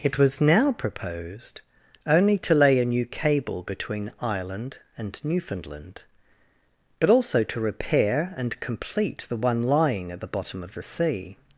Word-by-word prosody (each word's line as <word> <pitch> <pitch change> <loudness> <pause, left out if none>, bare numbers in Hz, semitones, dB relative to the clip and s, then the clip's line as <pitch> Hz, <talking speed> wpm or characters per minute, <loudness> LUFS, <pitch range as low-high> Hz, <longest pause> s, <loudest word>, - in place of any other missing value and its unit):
It 140 -2 0
was 135 0 +3
now 175 - +6
proposed 90 - -8 0.5
only 195 +7 +5
to 165 - +2
lay 140 -3 +7
a 125 - +3
new 120 0 0
cable 145 - -1
between 105 +3 -6
Ireland 105 +3 -5 0.2
and 105 -4 -8
Newfoundland, 90 - -6 1.0
but - - +5
also 240 - +5
to 115 - -5
repair 110 - 0
and 120 -3 -4
complete 200 - -4
the 120 - -3
one 120 0 +1
lying 125 - +1
at 90 - -11
the - - -9
bottom 95 -1 -6
of 95 +5 -14
the - - -9
sea. 100 - -2
120 Hz, 150 wpm, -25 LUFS, 100-150 Hz, 1.0 s, lay